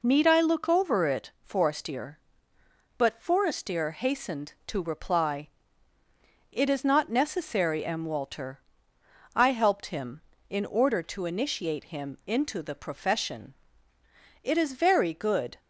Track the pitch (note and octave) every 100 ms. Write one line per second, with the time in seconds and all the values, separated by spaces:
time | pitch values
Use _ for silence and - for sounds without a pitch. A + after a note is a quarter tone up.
0 | A#3+ C#4 D#4 D#4+ D#4+ E4 - F4 F4+ G#3
1 | D#3 B2+ - _ - G3+ D#3 D3+ - C3
2 | B2 D3+ _ _ _ _ _ _ _ _
3 | B3 - - F4+ G4 - - E3+ D#3 D#3+
4 | B3+ C#4 - D3 D3 _ - G#3 E3 -
5 | - F3 D#3+ C#3+ D3+ _ _ _ _ _
6 | _ _ _ _ _ - C#4 C4+ C#4 C#4+
7 | C#4+ A#3 D4 F#4 - G#3 E3+ D#3 - E3
8 | D#3+ D3+ C3+ - C3 C3+ _ _ _ _
9 | _ - - - B3+ A#3 A3 G3+ - D#3+
10 | B2 D3+ _ _ _ G3+ G3+ G#3+ C4+ G#3
11 | E3 - F3 F3+ C#4+ - E3 D3+ - D3+
12 | C#3 - - A#3 D4 F#3 D3+ C#3+ - C#3
13 | F#3+ G3 - A#2+ G2+ - _ _ _ _
14 | _ _ - _ - D#4+ D4+ B3+ F4 F#4
15 | F3 D#3 G#3+ F#3+ A#2+ -